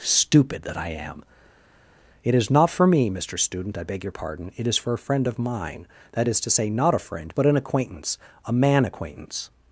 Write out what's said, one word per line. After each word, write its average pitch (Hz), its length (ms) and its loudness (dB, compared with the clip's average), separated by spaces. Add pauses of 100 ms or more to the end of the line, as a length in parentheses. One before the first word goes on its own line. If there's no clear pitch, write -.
"Stupid - 600 4
that - 140 -8
I 85 160 -6
am! 73 300 -12 (1000)
It 120 120 2
is 120 160 2
not 151 180 6
for 185 180 2
me, 147 220 4
Mister 92 300 -6
Student, 92 400 -4
I 82 60 -8
beg 95 180 -6
your 98 100 -8
pardon. 82 420 -10
It 117 120 -4
is 117 100 0
for - 160 -2
a 113 60 -2
friend 139 280 -2
of 117 120 -4
mine, 92 480 -6 (260)
that 117 160 0
is 110 120 0
to - 100 -6
say, 107 180 2
not 127 240 2
a 120 60 0
friend 80 360 -10
but 139 120 2
an 147 100 6
acquaintance 131 640 -4 (260)
a 117 80 -4
man 139 320 4
acquaintance. - 640 -10 (220)